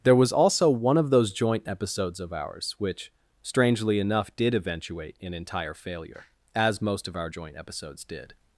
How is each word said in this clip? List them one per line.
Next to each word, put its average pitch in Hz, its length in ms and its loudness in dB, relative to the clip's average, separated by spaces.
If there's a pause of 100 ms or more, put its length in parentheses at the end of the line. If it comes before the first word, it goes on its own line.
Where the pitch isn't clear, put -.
There 127 120 8
was 127 160 6
also 170 380 4
one 127 280 4
of 151 120 2
those 120 220 6
joint 113 360 -2
episodes 95 520 -6
of 87 140 -10
ours, - 460 -10
which, 98 320 -4 (320)
strangely 110 560 2
enough, 101 360 -2
did 120 200 0
eventuate 85 640 -6
in 90 140 -10
entire 85 400 -8
failure, 82 520 -12 (300)
as 110 260 0
most 101 260 -4
of 87 80 -12
our 82 140 -6
joint 80 300 -12
episodes 78 480 -14
did. 69 280 -14 (240)